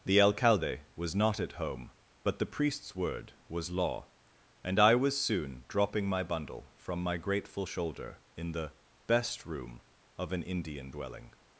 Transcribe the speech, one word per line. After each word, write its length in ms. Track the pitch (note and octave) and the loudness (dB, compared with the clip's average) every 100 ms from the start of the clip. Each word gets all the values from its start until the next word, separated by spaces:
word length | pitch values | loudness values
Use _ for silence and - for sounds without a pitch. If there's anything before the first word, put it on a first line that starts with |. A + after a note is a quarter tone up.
The 160 | - G2+ | 6 8
alcalde 600 | G2+ G#2 A#2+ G2+ D2+ C#2 - - | 8 6 4 4 2 -4 -10 -6
was 180 | E2+ | -2
not 260 | F#2 A2 G#2 | 2 2 2
at 120 | E2+ | -4
home, 380 | - D#2 B1+ A#1+ _ _ _ | -4 -6 -6 -10 _ _ _
but 140 | G2+ - | -2 0
the 80 | G#2 | -4
priest's 500 | - D3 - - F#2 | 0 -2 -2 -10 -4
word 380 | E2+ B1 A1 - - | -2 -2 -10 -20 -8
was 220 | E2+ E2 | -6 -2
law, 360 | F2+ E2+ A1+ - _ _ _ _ _ | 0 0 -2 -10 _ _ _ _ _
and 160 | - F#2+ | 0 6
I 140 | G#2+ | 8
was 260 | A#2+ C#3 C3+ | 8 4 0
soon 440 | - G2+ C#2 C2 - | 0 0 -2 -8 -4
dropping 380 | G2+ G2+ G#2+ G2 | 0 2 0 0
my 160 | F#2 | -2
bundle 480 | F2 E2 C#2+ B1 - _ | -2 -4 -4 -10 -14 _
from 260 | - F2 | -6 -2
my 160 | F2+ F2 | -2 -2
grateful 480 | G2 G2 - - | 0 -2 -2 -8
shoulder 540 | F#2+ - E2 C#2+ A#1+ - _ - | -6 -4 -4 -6 -12 -14 _ -8
in 160 | E2+ | -4
the" 200 | D#2+ D#2 - _ _ - | -4 -6 -10 _ _ 0
best 360 | A#2 A#2 - | 0 0 -10
room" 380 | - D2+ A#1+ A#1+ _ _ _ - | -8 -8 -8 -14 _ _ _ -10
of 160 | F2 | -4
an 120 | F2+ | -4
Indian 480 | - F#2 D#2+ C#2+ C2+ | -2 -4 -4 -8 -10
dwelling. 420 | C#2+ C2 A#1 A#1 - _ | -10 -10 -10 -16 -20 _